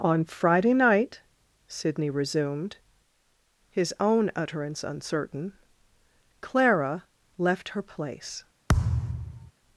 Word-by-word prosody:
'On 160 0 +3
Friday 180 +7 +4
night,' 245 -2 +5 0.5
Sidney 155 -3 -3
resumed, 145 +5 -2 0.9
his 180 -5 -1
own 215 -1 +3
utterance 150 -2 -5
uncertain, 150 +4 -5 0.9
'Clara 185 - +3 0.3
left 180 +3 -1
her 200 - -3
place. 155 -6 -9
170 Hz, 80 wpm, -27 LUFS, 150-200 Hz, 0.9 s, night